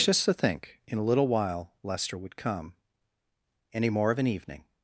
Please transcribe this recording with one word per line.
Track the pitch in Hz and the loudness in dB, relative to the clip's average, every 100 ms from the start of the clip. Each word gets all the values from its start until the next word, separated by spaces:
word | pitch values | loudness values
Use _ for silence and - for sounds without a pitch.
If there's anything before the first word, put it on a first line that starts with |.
Just | - 180 | 2 2
to | - | 2
think, | 180 120 80 - - - | 2 0 0 -10 -20 -6
in | 110 | -2
a | |
little | 107 127 135 | 2 4 4
while | 113 98 87 87 _ | 2 0 -4 -8 _
Lester | 98 92 - 92 | -6 -4 -6 -8
would | 92 - | -12 -6
come | 120 95 80 - _ _ _ _ _ _ _ _ _ | -4 -4 -8 -18 _ _ _ _ _ _ _ _ _
any | 110 117 | -2 0
more | 104 107 | 2 2
of | 120 | 2
an | 131 | 0
evening! | 95 - 71 _ _ | -2 -8 -16 _ _